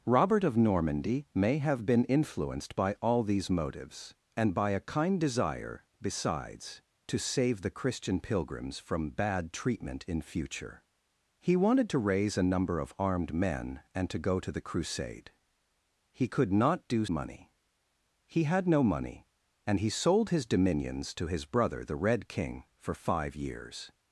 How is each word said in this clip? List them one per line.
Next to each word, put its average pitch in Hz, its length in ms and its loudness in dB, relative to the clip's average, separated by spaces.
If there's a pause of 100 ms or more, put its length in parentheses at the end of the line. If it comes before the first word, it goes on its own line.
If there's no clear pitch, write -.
Robert 185 380 6
of 131 140 2
Normandy 95 760 4
may 107 240 4
have 135 260 0
been 120 200 6
influenced 87 720 0
by 98 280 0
all 120 180 2
these 101 300 0
motives; 71 640 -4 (200)
and 110 200 2
by 104 160 2
a 98 80 0
kind 170 420 0
desire, 78 640 -2 (180)
besides, 71 800 -6 (240)
to 120 140 -4
save 123 420 -2
the 98 80 -2
Christian 110 500 -2
Pilgrims 67 600 -4
from 80 320 -4
bad 92 420 -2
treatment 67 540 -4
in 82 160 -2
future. 65 580 -6 (580)
He 180 160 2
wanted 220 340 4
to 147 100 2
raise 101 360 2
a 92 140 4
number 92 300 2
of 71 180 -6
armed 90 340 0
men, 69 500 -2 (120)
and 92 160 -2
to - 80 -6
go 92 220 0
to 87 120 -6
the 80 100 -6
Crusade. 67 680 -6 (840)
He 127 160 -2
could 110 240 0
not 123 360 2
do 110 220 0
money. - 400 -6 (800)
He 165 160 0
had 180 240 0
no 151 160 6
money; 65 420 0 (400)
and 101 140 2
he 107 100 0
sold 202 400 2
his 156 160 0
dominions 71 680 0
to 90 100 -4
his 80 180 -4
brother, 80 400 -2
the 76 120 -6
Red 101 320 0
King, 65 380 -6 (120)
for - 160 -6
five 78 400 -4
years. 60 560 -10 (220)